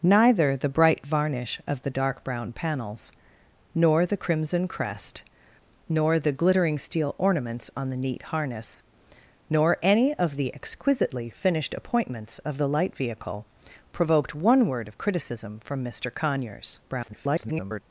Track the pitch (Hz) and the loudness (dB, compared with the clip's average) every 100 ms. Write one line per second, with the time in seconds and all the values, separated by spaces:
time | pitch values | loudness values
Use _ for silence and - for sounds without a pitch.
0 | 175 202 233 208 147 135 143 147 165 - | 6 6 6 6 2 2 0 4 4 4
1 | 143 151 151 127 123 - - 139 135 131 | 0 -2 0 -2 -4 -8 -6 -4 -4 -2
2 | 135 127 - 123 117 120 165 143 107 107 | -2 -2 -6 -6 -6 -4 -4 -4 -6 -8
3 | - _ _ _ _ _ _ 160 165 156 | -10 _ _ _ _ _ _ 2 4 4
4 | 175 - - 156 156 175 180 - 113 98 | 2 -2 0 0 0 0 -2 -2 -4 -2
5 | - - - _ _ _ _ _ - 156 | -4 -4 -12 _ _ _ _ _ -2 0
6 | 156 165 147 135 175 185 165 151 - 165 | 2 2 0 2 2 4 2 0 -2 -2
7 | 143 - 196 170 120 120 - - 135 127 | -2 0 0 0 -2 -6 -6 -6 -4 -2
8 | 131 - - 160 147 113 - - _ _ | -4 -4 -6 -4 -4 -4 -4 -6 _ _
9 | _ - _ _ _ 156 156 - 185 214 | _ -20 _ _ _ 2 4 4 4 4
10 | 262 294 170 139 131 - - - - 269 | 4 2 -2 0 -4 -4 -6 -2 0 2
11 | 190 127 117 - 185 160 - - - 240 | 0 -2 -8 -2 0 0 -2 -8 -2 -2
12 | - 120 107 - 156 135 143 147 185 - | 0 -6 -4 -4 -2 -2 0 0 -2 -2
13 | 123 110 - 101 - _ - - _ - | -4 -4 -6 -8 -10 _ -20 -20 _ -2
14 | 160 160 147 151 185 269 202 123 107 - | 2 2 2 0 4 6 4 0 -6 -4
15 | - 180 - 117 107 107 - 135 123 - | -2 -2 -2 -4 -6 -10 -6 -4 -4 -4
16 | 127 - 151 135 117 113 - - _ 127 | -6 -4 -2 -2 -4 -6 -4 -4 _ -6
17 | 117 - - 156 - 156 196 214 _ | -6 -6 -2 -2 -2 -6 -4 -8 _